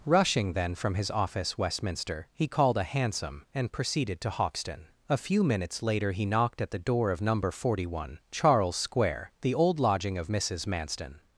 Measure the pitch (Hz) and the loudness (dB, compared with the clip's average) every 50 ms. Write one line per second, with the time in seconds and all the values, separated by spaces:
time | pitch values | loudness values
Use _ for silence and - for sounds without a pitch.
0 | - 143 160 190 190 - - 120 104 95 82 95 87 87 87 - - 107 92 101 | 2 4 4 4 6 4 2 2 2 2 0 0 0 0 -2 -2 -2 0 0 0
1 | 101 - - 107 98 92 - 101 90 - - - 98 82 - - - 98 85 - | -2 0 0 0 0 0 -2 -4 -4 -4 -2 -2 -2 -2 -2 -2 -4 -4 -4 -4
2 | - - 82 78 78 _ _ - 160 143 - - 143 127 113 107 92 - - 139 | -6 -6 -6 -8 -8 _ _ -4 -4 -2 2 4 4 4 4 2 -2 -2 -2 -2
3 | 131 110 101 - - 73 67 71 - _ _ 139 127 113 - - 123 - - 156 | -2 0 -2 -4 -6 -6 -8 -12 -14 _ _ -4 -4 -4 -4 -4 -4 -2 -2 -2
4 | 131 101 92 - - 110 - - 101 82 - - - 92 78 78 78 - - _ | -2 -2 -4 -4 -4 -6 0 0 -2 -2 -2 -6 -8 -8 -10 -10 -14 -20 -20 _
5 | _ - 147 - - - 185 214 196 143 113 95 90 85 - - 117 113 107 104 | _ -2 -2 -2 0 0 2 4 4 4 2 2 0 -4 -6 -4 0 0 0 2
6 | 104 101 92 95 107 98 107 110 117 117 - - 113 - - 95 90 - 123 120 | 2 0 0 0 0 2 4 2 2 2 0 -4 -6 -4 -4 -4 -2 0 0 2
7 | 117 101 90 82 104 107 110 104 95 92 - - - 127 110 92 90 87 85 80 | 2 2 0 0 0 0 0 2 0 -2 -2 -2 -2 0 0 0 -2 -4 -4 -6
8 | 76 67 69 - _ _ - - - 156 135 113 95 87 87 - - - - 127 | -6 -8 -12 -16 _ _ -6 4 6 6 6 6 4 2 0 -4 -6 -2 0 2
9 | 110 87 71 55 - - _ _ - 127 123 127 165 180 180 151 131 107 98 95 | 2 2 0 -4 -10 -14 _ _ -2 0 2 4 2 2 2 2 2 2 2 2
10 | 92 101 95 90 82 92 107 104 - - 95 82 - 101 95 85 78 71 - - | 0 -2 -4 -4 -4 -2 -2 -2 -2 -2 -4 -4 -4 -4 -2 -4 -4 -6 -8 -10
11 | 82 67 69 76 _ _ _ | -10 -12 -12 -18 _ _ _